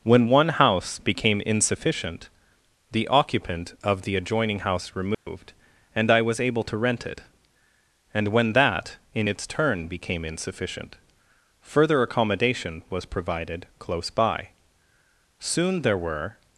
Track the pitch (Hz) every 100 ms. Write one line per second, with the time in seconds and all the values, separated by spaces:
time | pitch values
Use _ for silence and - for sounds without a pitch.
0 | 110 123 117 135 160 - 135 92 - -
1 | - 98 110 104 107 107 - 101 160 156
2 | - 82 - _ _ _ _ _ _ 110
3 | - 135 151 113 - 85 85 - 104 98
4 | 101 95 87 110 110 101 98 90 - 95
5 | 95 107 - 82 - _ _ _ _ 110
6 | 113 113 113 113 123 117 - 107 120 120
7 | - - - _ _ _ _ _ _ _
8 | _ 107 104 113 113 113 135 87 - -
9 | _ 113 104 101 - - 151 95 82 87
10 | - 87 80 80 - - - - - -
11 | _ _ _ _ _ _ - 143 156 147
12 | 117 - 110 98 120 120 - 85 - 92
13 | - 101 90 82 82 85 - _ - 85
14 | - - 113 82 - _ _ _ _ _
15 | _ _ _ _ - - 180 185 120 98
16 | 85 76 87 - _